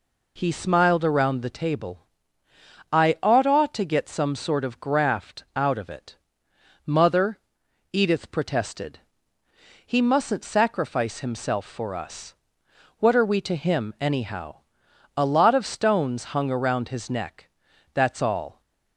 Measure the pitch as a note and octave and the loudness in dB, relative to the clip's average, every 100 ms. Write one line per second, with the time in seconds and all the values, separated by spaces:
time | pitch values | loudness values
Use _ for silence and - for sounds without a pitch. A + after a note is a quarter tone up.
0 | _ _ _ - F3 - F#3 F3 F3 E3+ | _ _ _ -6 -4 -4 0 4 4 4
1 | D#3+ D3 C3+ C3 A#2+ - E3 C3+ G2+ F2+ | 2 2 2 0 -6 -4 -4 -4 -6 -12
2 | _ _ _ _ _ _ - - - D#3+ | _ _ _ _ _ _ -20 -20 0 4
3 | D#3+ E3 G3+ B3 C4+ C#4+ D4 - F3+ D3 | 4 4 4 4 6 2 2 -2 0 0
4 | - - C#3+ C#3+ - D3 B2+ A#2+ C#3 D3 | -2 -2 -2 -2 -2 -2 -2 -8 -2 2
5 | D3 A2 - - _ C3 C#3 A2+ F2 D2 | 2 0 -4 -20 _ -2 -2 -2 -6 -14
6 | - - _ _ _ _ _ _ - D3+ | -16 -20 _ _ _ _ _ _ -2 4
7 | E3+ F3 G3+ G#3 _ _ _ _ _ G3 | 4 4 -2 -6 _ _ _ _ _ -2
8 | F#3+ E3 - - C#3 C3+ A2 - D#2+ - | 0 0 -2 -6 -2 -4 -4 -10 -12 -14
9 | _ _ _ _ _ _ _ - _ B3 | _ _ _ _ _ _ _ -20 _ 0
10 | A#3+ C#4 - G3+ - G#3 A3+ - D3+ C3+ | 2 0 0 -6 -2 0 0 -2 -4 -2
11 | A#2 - B2+ A2+ - G#2 - - A2 F#2 | -2 -4 -8 -6 -4 -4 -6 -8 -6 -6
12 | D2+ - - _ _ _ _ _ _ _ | -10 -14 -18 _ _ _ _ _ _ _
13 | A3 A#3+ G#3+ G3+ - E3+ F3 D#3+ G#2+ - | 2 4 2 0 -2 -4 0 0 -2 -4
14 | C#3+ C#3 G#2+ F#2+ D#2 - _ _ _ _ | -2 -2 -4 -8 -10 -16 _ _ _ _
15 | _ - C#3+ D3+ G3 C4 G3+ - A3 G3+ | _ -2 2 4 4 4 -4 -2 0 2
16 | C#3 B2 - C#3+ C#3 B2+ C3 B2+ A#2 B2+ | 0 -4 -4 -4 -2 0 0 -2 -4 -8
17 | - B2 E2+ - _ _ _ _ _ - | -6 -6 -6 -12 _ _ _ _ _ 0
18 | C3 - A#2+ F#2+ D2 _ _ _ _ | 0 0 -2 -2 -8 _ _ _ _